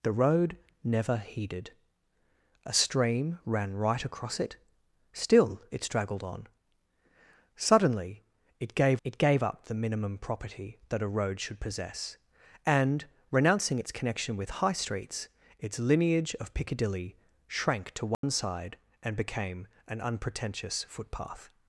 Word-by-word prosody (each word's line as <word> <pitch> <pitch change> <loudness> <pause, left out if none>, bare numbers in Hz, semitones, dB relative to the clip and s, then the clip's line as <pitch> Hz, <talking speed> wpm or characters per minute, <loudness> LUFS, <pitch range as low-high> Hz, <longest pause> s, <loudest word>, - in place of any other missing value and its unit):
The 115 - +2
road 160 +10 +4 0.3
never 115 +1 +1
heeded. 100 -4 -8 0.9
A - - -8
stream 130 +6 +4
ran 105 -3 -1
right 110 +4 +1
across - - -6
it, - - -3 0.6
still - - +6
it - - -7
straggled 100 -3 -2
on. 90 -1 -9 1.1
Suddenly 110 - +4 0.4
it 125 - -7
gave 135 -3 +5
it 130 - -6
gave 145 -2 +6
up 120 - -3
the 115 -2 -4
minimum 110 -3 -2
property 110 -1 -8
that 115 -2 -2
a - - 0
road 100 -2 -1
should 105 +2 -6
possess, 110 -2 -6 0.5
and, 145 0 +4 0.3
renouncing 160 +2 +5
its 115 - -4
connection 115 -3 -2
with 100 - -7
High - - +4
Streets, - - -4 0.3
its 105 -1 -6
lineage 160 +6 +4
of 110 -4 -10
Piccadilly, 95 -4 -3 0.3
shrank 95 - -1
to 115 - -5
one 115 +6 -1
side 90 -8 -2 0.2
and 110 -2 -4
became 100 -4 -4 0.2
an 110 +1 -6
unpretentious 110 -2 -4
footpath. - - -11
115 Hz, 135 wpm, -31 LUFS, 100-130 Hz, 1.1 s, still